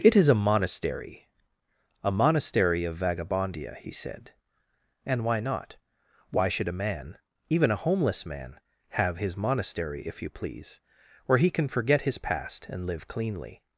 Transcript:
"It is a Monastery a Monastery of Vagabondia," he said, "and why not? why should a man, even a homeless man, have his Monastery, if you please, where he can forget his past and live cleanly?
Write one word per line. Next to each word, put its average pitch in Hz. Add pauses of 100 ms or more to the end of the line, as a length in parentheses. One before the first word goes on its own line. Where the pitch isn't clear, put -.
"It 220
is 175
a 131
Monastery 101 (760)
a 98
Monastery 98
of 85
Vagabondia," 87
he -
said, - (760)
"and 123
why 113
not? 117 (540)
why 92
should 95
a 90
man, 90 (300)
even 156
a 107
homeless 160
man, 69 (300)
have 87
his 92
Monastery, 95
if -
you 104
please, - (460)
where 131
he 175
can 151
forget 131
his 139
past -
and 90
live 85
cleanly? 101 (160)